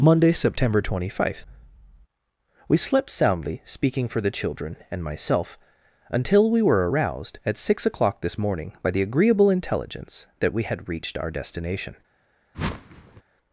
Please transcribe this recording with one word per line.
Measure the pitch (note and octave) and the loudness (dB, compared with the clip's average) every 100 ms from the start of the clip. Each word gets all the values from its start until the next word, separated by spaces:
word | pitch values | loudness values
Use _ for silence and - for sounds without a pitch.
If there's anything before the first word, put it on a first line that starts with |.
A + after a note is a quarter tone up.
Monday, | D#3 E3 E3 | 6 6 6
September | E3 B2+ - B2 G#2+ | 4 0 2 2 2
twenty | - F#2+ F2+ | 0 -4 -4
fifth. | - - - - - - - - - _ _ _ _ _ _ - | -4 -4 -4 -16 -20 -20 -20 -20 -20 _ _ _ _ _ _ 0
We | |
slept | E3+ - C4+ C4 | 0 2 0 0
soundly | - B2+ F2+ D2+ - | 0 2 2 -4 -8
speaking | - - C3+ C3 B2 | -10 -2 -2 -2 -2
for | A#2 | -2
the | G2+ | -2
children | - F2+ D2+ D#2 D#2+ - | -2 -6 -4 -10 -10 -8
and | F#2 | -6
myself | D#2+ D2+ - A#2 F2 - _ _ _ _ _ | -6 -6 -2 -2 -2 -12 _ _ _ _ _
until | - B2 G3+ A3 | -4 4 4 6
we | A#3 | 4
were | G#3 G#2 F2 | 4 4 2
aroused | C#3+ A2 C2 - - | 0 -2 -4 -12 -6
at | G#2+ G#2+ | -6 -2
six | - G#3 | 0 0
o'clock | A3+ - G#2+ - | -2 0 0 0
this | E2+ - | -6 -2
morning | G#2 F2 E2+ - | -4 -4 -8 -4
by | F2+ | -2
the | F#2 | 0
agreeable | G2 C3 A3 G3+ G3+ | 0 2 4 6 4
intelligence | F#3 - E2+ A1 - - - - _ | 4 -2 -4 -4 -12 -12 -14 -16 _
that | F2+ | 0
we | G#2+ | 0
had | - F#2 G2 | -4 -6 -6
reached | E2 - - | -6 -6 -6
our | D#2+ | -6
destination. | D2 C2 - E2 F#2+ - - _ _ _ _ _ - - - - - - - _ _ _ | -6 -8 -8 -6 -6 -8 -14 _ _ _ _ _ -8 -6 -8 -16 -20 -20 -20 _ _ _